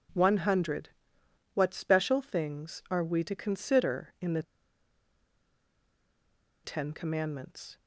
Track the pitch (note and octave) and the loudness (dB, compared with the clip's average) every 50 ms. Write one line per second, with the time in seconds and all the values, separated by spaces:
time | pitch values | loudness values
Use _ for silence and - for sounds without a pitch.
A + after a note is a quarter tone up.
0 | _ - - F3+ F3+ F#3+ G#3+ F#3+ E3 G#3 F#3+ F#3 E3+ - D3 D#3 - - _ _ | _ -6 0 4 4 4 4 4 2 2 2 2 0 0 -4 -6 -6 -12 _ _
1 | _ _ _ _ _ _ _ _ _ _ _ G3 F#3+ F#3 - - - - G3 F#3 | _ _ _ _ _ _ _ _ _ _ _ 2 2 2 0 -12 2 4 4 4
2 | - - C4 C#4 C4 - - E3+ D#3 D3 D3 D3 D3+ E3 - - _ - F#3 F3+ | 6 2 0 0 0 -2 -2 -2 -2 -2 -6 -8 -10 -12 -14 -16 _ -2 -2 -2
3 | E3+ E3 E3+ E3 E3 - G3+ - - G#3+ G3 - - - C4+ C4 - C#3+ B2 C#3+ | 0 0 0 0 0 -2 -6 -4 -2 -4 -4 -4 -2 2 4 4 4 2 -2 -4
4 | D3+ - _ _ F3+ F3 E3 D#3+ D3 _ _ _ _ _ _ _ _ _ _ _ | -8 -14 _ _ -4 -2 -2 -2 -4 _ _ _ _ _ _ _ _ _ _ _
5 | _ _ _ _ _ _ _ _ _ _ _ _ _ _ _ _ _ _ _ _ | _ _ _ _ _ _ _ _ _ _ _ _ _ _ _ _ _ _ _ _
6 | _ _ _ _ _ _ _ _ _ _ _ _ _ - - D#3 C#3+ D3 D#3 - | _ _ _ _ _ _ _ _ _ _ _ _ _ -8 -6 -4 -4 -4 -6 -6
7 | - D#3+ D#3 D#3 D#3 D#3 D3 C3+ B2+ - _ - - - - _ _ | -6 -4 -2 -2 -2 -4 -6 -8 -10 -12 _ -18 -18 -18 -20 _ _